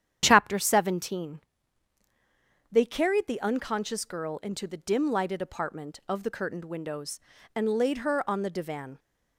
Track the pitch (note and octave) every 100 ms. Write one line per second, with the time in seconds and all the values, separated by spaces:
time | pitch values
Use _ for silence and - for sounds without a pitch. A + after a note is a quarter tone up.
0 | _ _ - A3 - G3+ - G#3+ F#3 F3+
1 | - F#3 D#3+ D#3 _ _ _ _ _ _
2 | _ _ _ _ _ _ _ A3 A#3 -
3 | E4+ G4+ G4+ A#3 G3+ B3+ - G#3+ G#3+ -
4 | - E3+ D#3+ D#3 G3+ G3 F#3 E3+ - A3
5 | D4+ G#3 F#3+ F#3 F#3 - D#3+ D#3 D3 -
6 | - G3 G#3 - F3+ F3 E3 E3 D#3 D3
7 | D3 - _ - - A3+ A3 A3 B3+ C4+
8 | C4+ C#4+ - G3+ G3 F3+ D#3 D3 C3+ C#3
9 | _ _ _